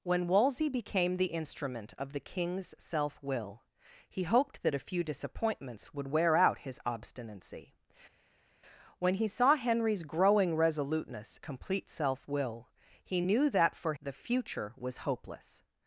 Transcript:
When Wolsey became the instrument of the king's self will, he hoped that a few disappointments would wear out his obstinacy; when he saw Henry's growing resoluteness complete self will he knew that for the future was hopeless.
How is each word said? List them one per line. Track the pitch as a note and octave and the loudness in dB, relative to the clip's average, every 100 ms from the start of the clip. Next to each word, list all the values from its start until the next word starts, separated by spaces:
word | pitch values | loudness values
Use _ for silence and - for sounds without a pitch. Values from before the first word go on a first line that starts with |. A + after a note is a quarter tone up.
When | F3 F3 F3 | 0 0 4
Wolsey | F#3+ C4 B3+ D#4 | 4 4 2 -2
became | B3 - G3 F3+ F3+ | -2 -2 0 0 2
the | F#3 | 0
instrument | E3 D#3 - C#3 B2 G#2 | -2 -6 -4 -6 -6 -10
of | - C#3 | -8 -6
the | C#3 | -6
king's | - F#3 F3 F#3 F#3 - | -8 -6 -4 -4 -6 -4
self | - D#3 D3 - | -2 0 -2 -4
will, | C#3 C3 G2+ G#2+ _ _ - - _ | -4 -4 -4 -12 _ _ -20 -20 _
he | - | -6
hoped | E3 A#3 C#4 - | 2 2 2 -2
that | D#3+ | -2
a | C#3+ - | -2 -4
few | F3 | -4
disappointments | D#3 C#3+ C3+ - A3 - C3+ A2 - | -2 -2 -4 -2 -4 -2 -8 -8 -8
would | C#3+ C#3 | -6 -2
wear | D3+ E3+ | 2 4
out | D#3+ F3+ G2+ | 6 4 2
his | C3+ B2 B2 | -8 -4 -4
obstinacy; | A#2 - - A#2 G2+ - E2+ D2 _ _ _ - _ _ _ _ _ - - - _ | -4 -8 -10 -10 -10 -10 -10 -14 _ _ _ -20 _ _ _ _ _ -20 -20 -20 _
when | F3+ | 0
he | F#3 G#3+ | 2 0
saw | - B3+ D4 | 4 4 4
Henry's | A#3+ A#3 A3+ G3+ | 2 2 2 0
growing | D3+ D#3+ G3 G#3 F#3 D#3+ | -2 4 6 6 4 4
resoluteness | E3 D3+ C#3 D#3+ - A#2 G#2+ - | 4 2 0 0 -2 -8 -8 -8
complete | - C3+ - F#3+ - | -8 -10 -2 -4 -2
self | - C#3+ C3 - | -2 0 0 -2
will | C#3+ C3 A2+ - _ _ - | -2 -2 -4 -14 _ _ -20
he | _ F3+ | _ -2
knew | F3+ A3+ D4 | 2 4 4
that | G3 E3 - | 4 2 2
for | E3 D3 | -4 -4
the | C#3+ | -8
future | - - B3+ - - G#2 - | -10 -2 -2 -2 -6 -6 -6
was | B2+ - - | -6 -4 -4
hopeless. | B2+ - E2+ - - _ _ | -4 -6 -10 -6 -6 _ _